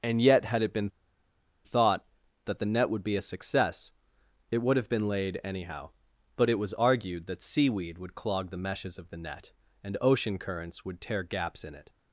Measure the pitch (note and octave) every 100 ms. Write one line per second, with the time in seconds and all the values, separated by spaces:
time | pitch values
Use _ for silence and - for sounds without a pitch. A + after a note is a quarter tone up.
0 | A#2 A#2 B2+ C3+ - A2+ G#2+ A2 G2+ _
1 | _ _ _ _ _ _ _ B2 A2+ F#2
2 | _ _ _ _ - G2 G#2 A2+ B2 A2
3 | G2+ G2+ - - - C#3 F#2+ - - _
4 | _ _ _ _ _ A#2 B2 C3+ A2+ A2+
5 | G#2 G2+ F#2+ F2 G2 F#2+ E2+ D2 C#2 _
6 | _ _ _ - A#2 A2 G2+ G2 A#2+ C3
7 | F#2+ F2 F2 F2+ - D#3 C#3 G#2 E2+ E2
8 | F2+ - A2+ F#2+ F#2 F#2 F#2+ G2 F#2 F2+
9 | F2 E2+ E2 C#2 - _ _ _ G2+ G2+
10 | C3 C3+ A2 F#2+ - F2 E2+ - F#2+ F2+
11 | - G#2 F2 F#2+ E2+ - E2 D2 - _
12 | _